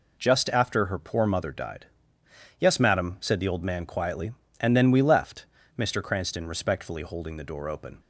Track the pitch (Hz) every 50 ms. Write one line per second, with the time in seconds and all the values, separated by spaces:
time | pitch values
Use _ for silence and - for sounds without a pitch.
0 | _ _ _ _ - 123 131 131 - - - 123 120 - - 113 101 90 95 87
1 | - - - 117 110 107 95 92 - 76 69 - 64 53 50 - - _ _ _
2 | _ _ _ _ _ _ - - - - _ _ 165 185 170 - 123 110 98 92
3 | 90 87 87 - - - 110 87 92 95 87 87 85 90 90 87 85 - - -
4 | 87 87 82 80 82 110 120 _ _ _ _ _ - 117 120 127 123 127 127 131
5 | 135 147 160 98 - - - - - _ _ _ _ _ _ - 113 - - 101
6 | 90 - - 95 92 - - 87 82 82 82 - - - 98 92 - - 85 78
7 | 76 - 85 85 80 80 80 78 73 71 78 73 73 76 76 71 - 64 57 -
8 | _